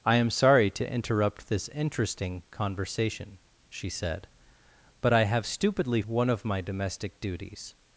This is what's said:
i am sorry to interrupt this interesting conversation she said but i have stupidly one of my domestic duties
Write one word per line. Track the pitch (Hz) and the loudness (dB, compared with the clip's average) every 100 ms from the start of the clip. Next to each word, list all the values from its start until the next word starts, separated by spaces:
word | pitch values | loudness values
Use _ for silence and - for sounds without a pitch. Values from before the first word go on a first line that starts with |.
i | 113 | 4
am | 120 117 | 4 4
sorry | - 131 139 101 | 4 6 8 6
to | - 131 | 0 -4
interrupt | 123 - 110 104 - - | -2 0 2 2 0 -4
this | 101 - | -4 -4
interesting | 147 151 - 113 - 92 90 - | -6 -4 -2 -2 -2 -6 -8 -12
conversation | - 104 95 95 - 110 - 101 98 _ _ _ | -6 -4 -4 -6 -2 -4 -4 -14 -18 _ _ _
she | - 95 | -10 -8
said | - 87 85 - _ - _ _ _ - _ | -4 -4 -4 -10 _ -20 _ _ _ -20 _
but | 123 | 2
i | 117 | 4
have | 104 117 | 4 0
stupidly | 110 - 202 196 127 117 104 | -2 -2 -2 0 0 -2 0
one | 113 123 | 0 0
of | 113 | 0
my | 110 98 | -2 -4
domestic | 90 95 98 - 101 _ | -4 -4 -4 -4 -10 _
duties | 104 87 95 - - _ _ | -6 -6 -10 -14 -18 _ _